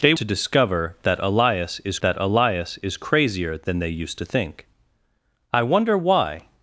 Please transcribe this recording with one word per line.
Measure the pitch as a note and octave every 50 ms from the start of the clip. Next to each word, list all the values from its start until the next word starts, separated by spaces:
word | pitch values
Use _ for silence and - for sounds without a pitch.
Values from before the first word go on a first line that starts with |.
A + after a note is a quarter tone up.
"They | - D3 D#3+
to | D#3 B2+
discover | G#2 G2+ - - - - C#3 B2+ G2+ F#2 E2+ E2 D#2+ F2+ _
that | - F#2 F2+ -
Elias | F#2 G2 G2 A2 A#2+ B2 G#2+ F2+ F2 E2 - -
is | _ G2 F2+ -
that | - F#2 F2
Elias | E2+ F#2+ G2 G#2 A#2 A#2+ A#2+ F#2+ F2 F2 - -
is | - - F#2+ -
crazier | - - - - D#3 D3 A#2 G2+ F#2 F2 E2 D#2+
than | D#2 - F#2+ F2+ F2+
they | E2+ E2+
used | E2 D#2+ E2 - - -
to |
think. | - - - C3 F#2+ D2 - - - _ _ _ _ _ _ _ _ _ _ _ _ _ _ _ _ _
I | - A#2+
wonder | A#2 B2 E3 G3+ A3+ A3+ G#3+
why." | F#3+ E3 F3+ F#3+ E3+ G#2+ D2+ D2+ D#2+ - _ _ _